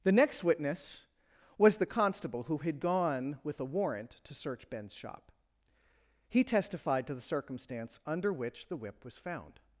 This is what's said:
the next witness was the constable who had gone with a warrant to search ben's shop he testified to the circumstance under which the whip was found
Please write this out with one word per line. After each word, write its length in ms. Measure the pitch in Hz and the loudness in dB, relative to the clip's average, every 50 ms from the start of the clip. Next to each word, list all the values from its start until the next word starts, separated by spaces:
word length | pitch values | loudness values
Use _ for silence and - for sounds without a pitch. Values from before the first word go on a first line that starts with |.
| _ | _
the 80 | 190 | 6
next 320 | 190 226 240 233 - - - | 6 6 6 6 2 0 4
witness 640 | 170 160 - 147 143 160 - - - - - - _ _ _ _ _ _ _ _ _ - | 4 4 4 2 -2 -2 -4 -8 -14 -14 -16 -20 _ _ _ _ _ _ _ _ _ 2
was 200 | - 202 214 208 | 6 8 8 8
the 80 | - 180 | 6 0
constable 580 | - - 233 208 196 190 - - 139 113 120 120 | 0 2 2 2 2 2 -2 -6 -6 -6 -6 -2
who 140 | - 160 | -2 -4
had 220 | 147 147 170 151 139 | -2 0 -4 -4 0
gone 600 | 170 175 180 185 175 160 139 127 127 139 147 135 _ | 0 2 2 2 2 0 0 -2 -4 -6 -6 -6 _
with 160 | 151 143 - | -8 -4 -4
a 60 | 135 | -6
warrant 460 | 135 139 190 202 156 117 104 113 123 - - _ | -4 -2 -2 0 0 -2 -4 -8 -10 -16 -20 _
to 100 | - 139 | -14 -14
search 360 | - - 147 127 - - _ | -8 -6 -8 -8 -8 -10 _
ben's 240 | 127 110 104 - - | -10 -10 -10 -10 -14
shop 380 | - - - - - _ - _ _ _ _ _ _ _ _ _ _ _ _ _ _ _ _ _ _ _ | -12 -12 -12 -14 -14 _ -20 _ _ _ _ _ _ _ _ _ _ _ _ _ _ _ _ _ _ _
he 160 | _ - 247 254 | _ 2 2 2
testified 640 | - 233 208 180 - - 156 - 160 135 131 123 | 4 2 2 2 0 -8 -6 -2 0 0 0 0
to 60 | - 139 | -4 -8
the 80 | 127 | -8
circumstance 800 | - - 160 143 - - 135 123 - - 127 117 113 117 - - _ | -4 -2 -4 -4 -2 -4 -10 -10 -10 -8 -8 -8 -8 -10 -12 -14 _
under 280 | 151 156 180 180 208 190 | -6 -4 -2 -2 -2 -2
which 340 | 135 120 123 - - - | -2 -4 -6 -6 -10 -10
the 100 | _ 180 | _ -8
whip 280 | 139 110 101 101 _ - | -8 -8 -10 -12 _ -18
was 120 | 123 - | -18 -18
found 440 | - - 180 175 131 78 73 - - _ _ _ _ | -12 -10 -10 -10 -10 -10 -14 -20 -20 _ _ _ _